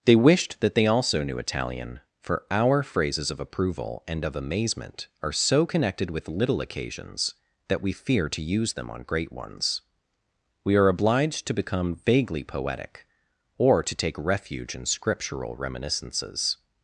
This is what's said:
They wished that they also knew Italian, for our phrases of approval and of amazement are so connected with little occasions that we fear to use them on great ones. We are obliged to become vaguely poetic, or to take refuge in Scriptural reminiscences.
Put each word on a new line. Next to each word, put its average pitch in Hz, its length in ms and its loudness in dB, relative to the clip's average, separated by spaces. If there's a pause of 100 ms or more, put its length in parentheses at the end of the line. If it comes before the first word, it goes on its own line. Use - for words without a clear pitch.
They 120 100 10
wished 143 460 6
that 107 120 2
they 110 140 4
also 110 360 2
knew 67 140 -4
Italian, 62 600 -6 (220)
for - 280 -4
our 123 320 2
phrases 73 480 -2
of 69 100 -6
approval 69 680 -4
and 80 180 -4
of 73 100 -4
amazement 73 720 -4 (140)
are 76 100 -4
so 156 360 2
connected 104 440 -2
with 80 200 -6
little 98 320 0
occasions - 720 -8 (340)
that - 140 0
we 95 100 0
fear 87 380 0
to - 120 -6
use 104 320 -2
them 60 160 -10
on 60 140 -12
great 80 280 -2
ones. 53 500 -6 (840)
We 98 120 4
are 98 120 8
obliged 113 600 2
to 123 60 -2
become 90 460 -2
vaguely 113 440 2
poetic, - 600 -8 (520)
or 117 260 6
to - 120 -4
take 82 220 -2
refuge 76 560 -4
in 64 120 -10
Scriptural 64 680 -4
reminiscences. 64 1000 -6 (260)